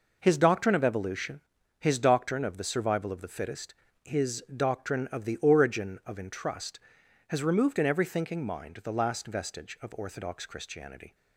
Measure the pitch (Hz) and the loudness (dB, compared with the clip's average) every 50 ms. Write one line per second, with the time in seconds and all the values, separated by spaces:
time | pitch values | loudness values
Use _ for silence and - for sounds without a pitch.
0 | _ _ _ _ - 190 170 143 165 165 180 185 - 226 208 160 135 123 110 110 | _ _ _ _ 4 4 6 8 6 6 6 4 2 2 2 4 2 2 2 0
1 | 98 95 95 - - - 139 147 _ _ _ _ _ _ _ _ - 156 139 123 | -2 -2 -4 -6 -6 -8 -10 -16 _ _ _ _ _ _ _ _ 0 0 0 4
2 | 120 131 127 127 - - 131 135 139 107 90 95 98 - - 123 110 110 107 104 | 6 6 6 6 4 -4 -4 -2 -4 -4 -4 -6 -8 -4 -4 -2 0 2 0 0
3 | 98 101 95 90 95 87 - - 101 107 143 - - - - _ _ _ _ _ | 0 -4 -6 -6 -8 -12 -6 -6 -6 -6 -6 -10 -12 -16 -18 _ _ _ _ _
4 | _ - 143 147 135 127 120 117 - - 135 120 135 131 127 - _ - 143 131 | _ -4 -2 -2 0 -2 -4 -8 -12 -14 -4 -2 0 0 0 -2 _ -4 -4 -4
5 | 127 - - 123 107 113 113 - - 147 151 151 143 123 110 113 101 98 95 - | -4 -4 -8 -6 -4 -4 -4 4 6 8 8 8 8 4 2 -4 -6 -6 -8 -12
6 | _ - 101 98 92 92 - - - 156 - - - - - - _ - _ _ | _ -12 -10 -10 -10 -10 -12 -8 -6 -6 -6 -6 -10 -12 -12 -14 _ -20 _ _
7 | _ _ _ _ _ _ 165 143 143 160 170 202 254 285 - - 156 139 147 170 | _ _ _ _ _ _ -4 -2 0 2 2 4 2 2 2 2 2 2 2 2
8 | 180 - - 170 165 - 170 170 151 104 87 73 73 76 - - - 113 110 117 | 0 0 -2 -4 -4 -4 -4 -6 -4 -4 -6 -6 -8 -14 -16 -10 -8 -4 0 0
9 | 117 120 113 - - - 104 101 92 - - - 76 - - _ - 101 - - | 0 0 -2 -4 -10 -6 -6 -6 -6 -6 -12 -12 -14 -14 -14 _ -12 -12 -10 -8
10 | 104 98 - - 92 87 87 - - - - - - - - 85 71 69 65 - | -10 -10 -8 -8 -8 -8 -8 -10 -12 -12 -12 -14 -12 -12 -14 -14 -14 -14 -16 -16
11 | - - _ _ _ _ _ | -18 -20 _ _ _ _ _